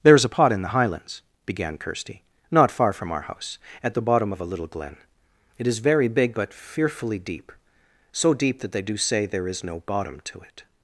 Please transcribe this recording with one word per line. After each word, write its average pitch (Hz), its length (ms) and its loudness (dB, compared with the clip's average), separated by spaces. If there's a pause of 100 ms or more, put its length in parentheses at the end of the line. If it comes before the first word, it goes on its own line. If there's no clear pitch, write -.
"There 151 120 12
is 131 100 4
a 120 40 -2
pot - 260 4
in 98 100 -2
the 92 60 -6
Highlands," 107 540 -2 (220)
began 85 320 -6
Kirsty, - 460 -12 (280)
"not 156 180 6
far 107 240 2
from - 180 -8
our 78 120 -6
house, - 340 -12 (260)
at 120 120 -4
the 117 60 0
bottom 113 300 2
of 95 120 -6
a 87 40 -6
little 85 220 -6
glen. 73 300 -10 (600)
It 120 100 -4
is 117 120 0
very 135 300 2
big, 120 260 0
but 101 180 -4
fearfully 135 680 -6
deep; 90 340 -10 (580)
so 165 220 2
deep 131 280 0
that 98 120 -8
they 104 80 -2
do 104 160 -4
say 104 280 0
there 92 220 -4
is 92 160 -6
no 85 180 -8
bottom 98 440 -4
to - 160 -14
it." - 240 -20 (180)